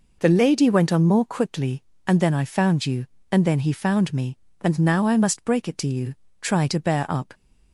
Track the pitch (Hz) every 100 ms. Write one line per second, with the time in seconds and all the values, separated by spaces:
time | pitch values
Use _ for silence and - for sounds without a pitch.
0 | _ _ 170 180 254 294 277 202 170 170
1 | 170 208 233 - 226 - 135 131 _ _
2 | - 185 170 147 139 - 190 160 139 127
3 | 127 - _ 190 170 151 147 143 190 202
4 | 185 139 127 135 - _ 180 160 165 170
5 | 214 233 208 - - 240 - - 139 127
6 | 127 139 - _ - 185 151 165 165 151
7 | 139 139 - - _ _ _